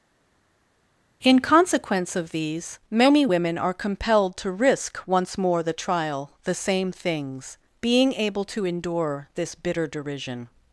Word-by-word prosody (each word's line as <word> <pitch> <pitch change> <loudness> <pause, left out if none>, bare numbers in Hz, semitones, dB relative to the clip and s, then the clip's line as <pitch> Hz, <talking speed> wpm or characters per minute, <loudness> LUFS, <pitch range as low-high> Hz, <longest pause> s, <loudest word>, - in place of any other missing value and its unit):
In 260 0 +8
consequence 280 - +3
of 175 -2 -4
these, 160 +1 -6
many 270 +5 +6
women 170 -5 +1
are 180 +1 -1
compelled 200 0 +1
to 195 -3 -5
risk 255 +8 +1
once 185 0 0
more 180 -4 0
the 165 - -1
trial 155 -6 -3
the 180 - -1
same 190 0 -1
things, 140 -7 -6 0.2
being 250 +3 +4
able 210 -3 -2
to 210 +1 -6
endure 170 -5 -4
this 170 -2 -6
bitter 170 -1 -3
derision. 135 -5 -9
180 Hz, 135 wpm, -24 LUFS, 160-210 Hz, 0.2 s, In